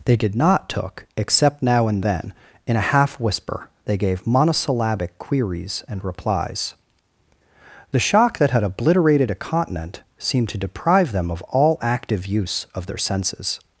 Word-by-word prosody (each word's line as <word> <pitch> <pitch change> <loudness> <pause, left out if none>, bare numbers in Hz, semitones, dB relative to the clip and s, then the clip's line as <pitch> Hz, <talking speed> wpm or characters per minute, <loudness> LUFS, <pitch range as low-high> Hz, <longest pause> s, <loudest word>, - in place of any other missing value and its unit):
They 125 - +5
did 105 -2 -1
not 120 - +3
took, - - -7
except 145 +7 +3
now 120 -2 +4
and 105 -3 -1
then, 100 -6 -2 0.3
in 115 - +1
a 110 - +1
half 140 +6 +3
whisper, 110 -6 -4 0.2
they 105 - -1
gave 95 -1 -2
monosyllabic 115 - +1
queries 95 -9 -3
and 95 -3 -8
replies. 90 -2 -3 1.2
The 130 - +2
shock 230 - +4
that 145 -4 +3
had 120 -3 +2
obliterated 145 - +3
a - - -3
continent 95 - -4 0.2
seemed 120 -4 0
to 105 - -6
deprive 165 - +2
them 90 -4 -2
of 85 +1 -6
all 155 +5 +3
active 120 -5 -2
use 105 +1 -2
of 95 -2 -6
their - - -8
senses. 95 -1 -2
110 Hz, 155 wpm, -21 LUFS, 95-140 Hz, 1.2 s, They